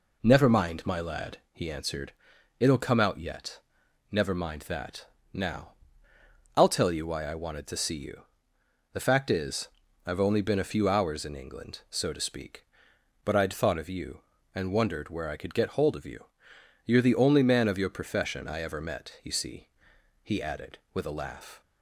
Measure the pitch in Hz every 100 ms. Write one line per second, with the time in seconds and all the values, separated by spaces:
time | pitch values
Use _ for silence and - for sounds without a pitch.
0 | _ _ 110 135 135 113 85 82 - 87
1 | 85 78 - - _ - 82 76 - -
2 | 69 _ _ _ _ _ 127 127 - 117
3 | 101 - 80 78 - - _ _ _ _
4 | _ 104 98 90 82 76 - 80 - -
5 | - _ _ 90 92 62 - _ _ _
6 | _ _ _ _ _ - 185 - 98 80
7 | 82 78 76 80 82 76 71 87 - 78
8 | 67 - _ _ _ _ _ _ _ -
9 | - 135 135 90 69 - - _ _ _
10 | - 90 101 107 98 98 92 110 98 104
11 | 87 76 76 71 65 - - - _ -
12 | 85 73 - - - - _ _ _ _
13 | _ _ - 101 98 - 110 82 78 92
14 | 76 - _ _ _ 95 92 104 110 80
15 | 73 76 78 - 92 - 107 - 147 78
16 | 69 55 - _ - - - _ - 120
17 | 123 113 139 147 127 123 110 92 92 -
18 | - 104 87 67 - 80 80 78 80 69
19 | - - - - - - _ _ _ _
20 | _ _ - 104 71 67 - - _ 95
21 | 78 76 69 62 - - _ _